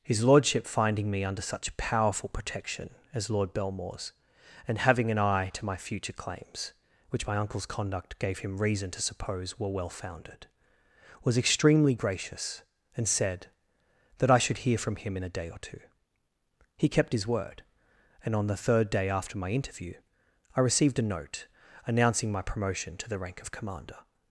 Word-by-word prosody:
His 115 -2 +1
lordship 140 +3 +7
finding 105 -2 +1
me 100 -1 -1
under 95 0 -4
such - - -5
powerful 110 -4 +1
protection - - -7 0.2
as 105 -3 -3
Lord 100 -4 0
Belmore's, 95 -4 -5 0.5
and 110 -3 -2
having 125 +1 +5
an 110 - +1
eye 95 -2 +2
to 105 - -7
my 95 -2 -3
future 80 - -7
claims, - - -9 0.4
which - - -3
my 105 - -1
uncle's 105 -1 -3
conduct 95 -3 -6
gave 95 -1 -3
him 95 -3 -6
reason 105 -2 0
to - - -8
suppose 90 0 -4
were 100 - -3
well 95 -3 -4
founded, 80 - -13 0.8
was 125 - +2
extremely 150 +3 +7
gracious, 95 -6 -4 0.3
and 115 -2 -1
said, 95 -2 +2 0.7
that 130 0 +4
I 125 - +11
should 120 -2 +1
hear 120 +2 +2
from 110 -1 -3
him 100 -5 -6
in 95 - -5
a 90 - -6
day 85 -1 -7
or - - -14
two. - - -13 1.0
He - - +3
kept - - +2
his 110 -5 0
word, 115 -1 -3 0.6
and 115 - -1
on 105 -1 +1
the 105 -1 -1
third 110 +2 +3
day 95 0 +1
after 95 +1 -3
my 90 -3 -5
interview, 110 -7 -4 0.6
I - - +1
received 130 +2 +5
a - - +2
note, 105 -3 -5 0.4
announcing 120 -2 +3
my 95 -2 -3
promotion 95 -4 -4
to 115 - -8
the 105 - -3
rank 90 -1 -10
of - - -9
commander. - - -10
105 Hz, 175 wpm, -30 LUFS, 95-115 Hz, 1.0 s, I